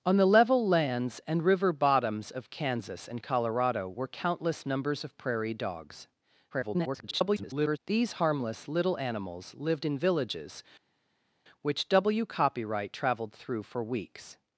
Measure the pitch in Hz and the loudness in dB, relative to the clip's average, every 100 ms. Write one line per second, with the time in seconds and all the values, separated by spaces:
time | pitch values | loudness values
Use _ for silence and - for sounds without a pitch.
0 | 180 196 190 214 233 254 214 170 143 123 | 4 6 8 8 8 4 4 4 4 0
1 | 123 - - 165 165 190 190 147 143 135 | -2 -6 -2 0 2 4 2 2 4 4
2 | 117 107 107 131 - - 147 120 101 90 | 2 -2 -6 -10 -12 -6 -2 -2 -4 -10
3 | - 117 - 127 117 117 127 113 92 95 | -8 -10 -2 0 2 2 2 0 -4 -6
4 | 127 - 175 175 165 156 139 135 139 143 | -8 -4 -2 0 -2 -4 -4 -2 -2 -4
5 | 139 - 131 117 110 113 110 85 73 - | -8 -8 -4 -2 -2 -4 -6 -6 -12 -20
6 | - _ _ _ _ 135 110 175 156 135 | -20 _ _ _ _ -6 -2 -2 -2 -4
7 | 110 - 185 208 202 135 151 151 - 220 | -6 -2 0 0 -2 -2 0 0 0 0
8 | 240 - 165 147 117 113 - 165 180 175 | 0 0 0 2 -2 -6 -4 0 0 0
9 | 131 110 95 87 - - 147 156 156 139 | -4 -4 -6 -10 -12 -8 -4 -2 -2 0
10 | 175 170 120 82 73 - - - _ _ | 0 0 -2 -6 -10 -16 -20 -20 _ _
11 | _ _ _ _ _ _ 147 143 - 190 | _ _ _ _ _ _ -4 -4 4 4
12 | 202 214 233 - 143 - 107 107 104 - | 4 0 -2 0 0 0 -4 -4 -4 -2
13 | 135 117 110 - - 117 104 123 113 123 | -2 0 -4 -10 -6 -6 -4 -6 -4 -4
14 | 87 - - - _ | -4 -14 -20 -20 _